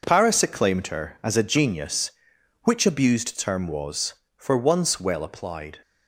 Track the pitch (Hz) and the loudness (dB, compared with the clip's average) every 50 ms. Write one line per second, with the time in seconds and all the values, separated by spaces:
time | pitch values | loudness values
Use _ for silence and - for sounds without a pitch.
0 | - - 170 185 220 233 208 - - - - - 113 98 95 92 95 - - 78 | 2 4 4 4 4 4 2 2 0 -2 0 0 2 2 2 0 -4 -4 -8 -8
1 | 78 - - _ - 110 104 117 107 95 - 147 151 123 92 78 73 - - - | -8 -10 -12 _ -6 0 2 2 0 2 2 2 2 0 -2 -4 -6 -6 -4 -4
2 | - - _ _ _ _ _ _ _ _ _ _ _ 233 240 233 - 202 151 135 | -6 -6 _ _ _ _ _ _ _ _ _ _ _ 0 2 4 2 0 2 4
3 | 135 123 120 113 - - - - - 104 95 92 92 82 76 73 71 73 76 - | 4 4 4 2 0 -6 -8 -6 -4 -4 -2 -2 -4 -4 -4 -6 -6 -6 -6 -6
4 | - - - _ _ _ _ _ - - 131 123 120 147 170 180 170 - - - | -6 -6 -8 _ _ _ _ _ 0 0 0 4 4 4 4 4 2 -2 -2 -2
5 | 92 95 87 76 76 80 - - - 92 85 80 76 76 78 - _ _ _ _ | -2 -2 -2 -2 -4 -8 -10 -12 -10 -10 -10 -10 -12 -14 -16 -20 _ _ _ _
6 | _ | _